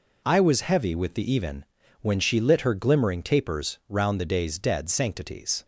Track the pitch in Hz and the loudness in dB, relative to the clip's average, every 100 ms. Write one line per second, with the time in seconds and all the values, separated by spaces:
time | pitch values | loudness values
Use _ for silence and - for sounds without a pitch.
0 | _ _ 131 175 180 123 - 185 104 82 | _ _ 2 4 6 2 2 0 2 -2
1 | 90 - 104 131 82 69 - _ _ _ | -2 -2 -2 -2 -2 -8 -14 _ _ _
2 | 104 101 - 117 117 160 131 98 117 151 | -2 0 0 0 4 4 2 0 2 4
3 | 110 87 - 143 107 76 73 - _ 101 | 2 -2 0 0 0 -6 -6 -10 _ -2
4 | 101 101 85 92 82 82 127 82 - - | 0 0 -2 -2 -2 -4 -2 -2 -4 -2
5 | 123 - - - - - | -4 -6 -12 -10 -8 -8